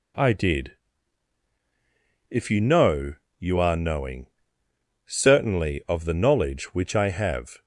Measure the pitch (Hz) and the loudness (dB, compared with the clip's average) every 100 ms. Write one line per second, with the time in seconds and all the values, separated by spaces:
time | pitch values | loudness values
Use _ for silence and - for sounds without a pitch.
0 | _ - 135 104 95 73 64 _ _ _ | _ 0 0 2 0 0 -4 _ _ _
1 | _ _ _ _ _ _ _ _ _ _ | _ _ _ _ _ _ _ _ _ _
2 | _ _ _ 117 - 107 110 170 120 73 | _ _ _ -8 -2 0 2 4 4 2
3 | 69 71 _ _ 87 90 87 82 82 76 | -6 -12 _ _ -2 2 2 0 -2 -4
4 | 67 64 65 _ _ _ _ _ _ _ | -6 -12 -16 _ _ _ _ _ _ _
5 | _ - 135 139 113 92 78 71 - 85 | _ 0 4 4 4 -2 -2 -6 -4 -4
6 | 82 82 120 143 73 67 - 90 92 107 | -2 0 2 2 0 -4 -6 -6 -2 -2
7 | 101 95 101 62 57 - | -2 -2 -4 -4 -10 -20